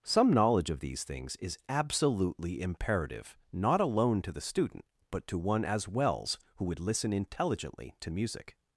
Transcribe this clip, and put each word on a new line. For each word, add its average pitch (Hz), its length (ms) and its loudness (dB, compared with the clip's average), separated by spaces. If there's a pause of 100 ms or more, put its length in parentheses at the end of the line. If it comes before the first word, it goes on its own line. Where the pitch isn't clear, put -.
Some 233 300 6
knowledge 107 380 6
of 71 100 -2
these 65 240 -6
things 65 320 -8
is - 220 -8 (100)
absolutely 117 920 0
imperative, 85 760 -2 (160)
not 113 280 2
alone 113 420 2
to 90 100 -6
the 76 80 -6
student, - 440 -2 (260)
but - 180 -6
to 92 100 -2
one 104 260 0
as 104 260 -2
wells 95 500 -2 (200)
who 95 80 -2
would 82 140 -2
listen 104 340 -2
intelligently 98 880 -4
to 82 100 -8
music. - 460 -6 (180)